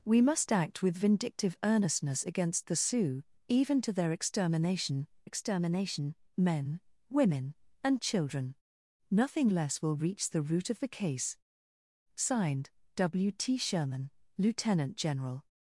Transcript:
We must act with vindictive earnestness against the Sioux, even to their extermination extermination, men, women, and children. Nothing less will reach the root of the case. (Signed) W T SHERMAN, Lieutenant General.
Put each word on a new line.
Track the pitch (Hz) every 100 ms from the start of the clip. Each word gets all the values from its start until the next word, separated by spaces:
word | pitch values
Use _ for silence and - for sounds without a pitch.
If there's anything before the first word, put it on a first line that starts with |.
We | 214 233
must | 254 320 -
act | 208 156 -
with | 185 175
vindictive | 208 208 240 - 196 -
earnestness | 208 220 175 - 143 135
against | 185 180 170 175 -
the |
Sioux, | 170 - 247 165 131 - _ -
even | 247 277 277
to | 226
their | 190 170
extermination | 165 - - 175 165 165 185 - 135 143 -
extermination, | - - - 190 170 180 196 - 143 - - -
men, | 180 156 139 165 _ _ _
women, | 285 240 139 135 - - _
and | 269 262
children. | - 208 143 139 131 - _ _ _ _ _
Nothing | 196 269 320 247
less | 180 147 -
will | 156
reach | 151 160 202 -
the | 165
root | 147 170 180
of | 233
the | 269
case. | - 185 127 - - _ _ _ _ _ _ _ -
(Signed) | - 247 170 135 135 _ - -
W | 180 185 196
T | 190 - 254
SHERMAN, | - 180 139 131 135 _ - -
Lieutenant | 202 220 220 175 139 -
General. | 160 139 131 131 _ _